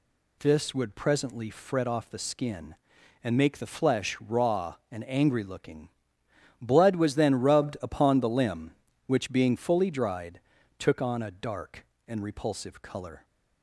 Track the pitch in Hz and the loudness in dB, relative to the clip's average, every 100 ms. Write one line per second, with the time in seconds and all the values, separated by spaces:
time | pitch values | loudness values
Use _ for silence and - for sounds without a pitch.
0 | _ _ _ _ 143 147 - 131 117 - | _ _ _ _ 2 2 0 -4 -6 -2
1 | 151 147 131 117 110 - - 131 123 117 | 0 0 -2 -8 -10 -12 -4 -2 -2 -4
2 | - - - - 123 92 78 - _ _ | -6 -10 -10 -4 -4 -6 -12 -20 _ _
3 | _ _ 120 120 143 - 117 - 160 113 | _ _ 0 2 2 0 -14 0 0 0
4 | 95 - 104 120 120 101 85 - _ 113 | -4 -10 -4 0 2 0 -6 -12 _ -14
5 | 127 131 147 120 95 90 - 80 78 _ | -6 0 2 0 -6 -12 -14 -18 -20 _
6 | _ _ _ _ _ _ 113 139 190 185 | _ _ _ _ _ _ 4 6 6 6
7 | 160 135 151 131 135 151 147 - - - | 2 4 4 4 4 4 2 -6 -10 2
8 | 143 135 120 123 120 82 80 _ _ _ | 4 4 2 0 0 -2 -12 _ _ _
9 | - 131 - 127 127 117 - 175 190 139 | -2 -2 0 2 2 2 0 2 2 0
10 | 110 90 87 90 _ _ _ _ - 135 | -4 -4 -10 -16 _ _ _ _ 0 2
11 | 127 120 107 90 123 98 - - _ _ | -2 -2 -6 -8 -8 -6 -10 -18 _ _
12 | - 113 101 - 117 98 95 - - 101 | -10 -8 -8 -6 -6 -6 -12 -16 -12 -10
13 | 90 76 _ _ _ _ | -10 -16 _ _ _ _